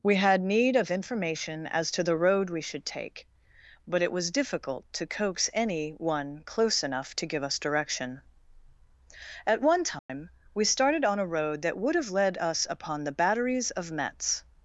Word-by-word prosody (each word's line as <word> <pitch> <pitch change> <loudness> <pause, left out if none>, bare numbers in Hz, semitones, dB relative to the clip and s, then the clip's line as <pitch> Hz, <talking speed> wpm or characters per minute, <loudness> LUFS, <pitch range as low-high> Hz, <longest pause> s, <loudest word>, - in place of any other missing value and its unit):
We 205 0 +5
had 190 -1 +5
need 225 +7 +3
of 220 -8 +1
information 165 -5 -3
as 160 +1 0
to 180 - 0
the 170 -2 +2
road 190 +3 +3
we 165 -2 -4
should 150 -1 -7
take, - - -8 0.6
but 180 0 +1
it 175 - +2
was 180 -1 -1
difficult 175 - -3
to 170 - -3
coax 195 +2 0
any 175 -9 -1
one 150 -2 -4
close 225 -4 +3
enough 135 0 -5
to 170 - -1
give 155 -3 -3
us 140 0 0
direction; 145 -3 -2 1.2
at 215 +2 +3
one 335 +5 +4
time 145 - -7 0.2
we 215 +1 +2
started 270 +7 +4
on 205 -1 +3
a 195 -2 -1
road 155 -2 -2
that 170 0 -1
would 285 - 0
have 310 - 0
led 195 -1 +2
us 165 -2 +1
upon 150 -1 -6
the 145 - -4
batteries 240 - +1
of 175 -3 -7
Metz. 140 -3 -1
175 Hz, 180 wpm, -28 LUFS, 155-210 Hz, 1.2 s, We